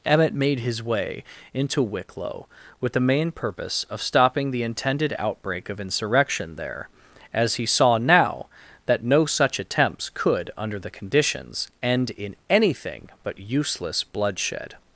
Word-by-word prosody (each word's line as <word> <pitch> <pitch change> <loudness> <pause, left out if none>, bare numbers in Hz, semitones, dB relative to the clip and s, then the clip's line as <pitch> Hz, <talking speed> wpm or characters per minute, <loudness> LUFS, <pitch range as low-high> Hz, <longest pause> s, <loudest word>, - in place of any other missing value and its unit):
Emmet 155 +1 +5
made 140 -1 +1
his 115 -1 -4
way 115 -1 -3 0.3
into 140 +2 0
Wicklow 115 -6 -6 0.3
with 125 -2 -3
the - - +2
main 135 +6 +2
purpose - - -4
of - - -8
stopping 130 +2 +3
the 125 -2 -2
intended 135 +6 -1
outbreak 95 -3 -5
of 105 - -7
insurrection 105 - 0
there, 80 - -8 0.4
as 115 -1 +2
he 120 - -3
saw 120 +1 +5
now 115 - +5 0.4
that - - +2
no 145 +6 +5
such 145 - +2
attempts - - 0
could, - - 0
under 105 -1 -5
the 100 +3 -10
conditions, 140 +9 -1
end 125 -1 +1
in 100 -1 -9
anything 200 - +2
but - - -7
useless 135 +9 -2
bloodshed. 100 -3 -3
125 Hz, 145 wpm, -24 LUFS, 105-140 Hz, 0.4 s, Emmet